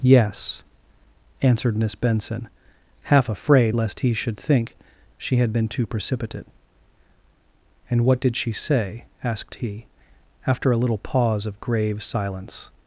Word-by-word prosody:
"Yes," 125 -6 +4 0.8
answered 120 -3 +3
Miss 110 -1 +1
Benson, 115 0 -1 0.5
half 140 -4 +4
afraid 115 0 +4
lest 115 -2 -1
he 125 -2 +2
should 110 -1 -3
think 120 -2 +1 0.4
she 125 - 0
had 120 -3 +2
been 115 -1 0
too 120 +1 -2
precipitate. 115 +1 -4 1.4
"And 120 -1 +2
what 130 -1 +4
did 125 -2 +1
she 115 - -1
say?" 115 -2 -1 0.2
asked 115 -3 -4
he, 110 -2 -7 0.6
after 130 0 +2
a 120 - +4
little 115 -2 +1
pause 110 -2 0
of 105 0 -7
grave 110 -2 -1
silence. 100 -4 -3
115 Hz, 135 wpm, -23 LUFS, 110-125 Hz, 1.4 s, Yes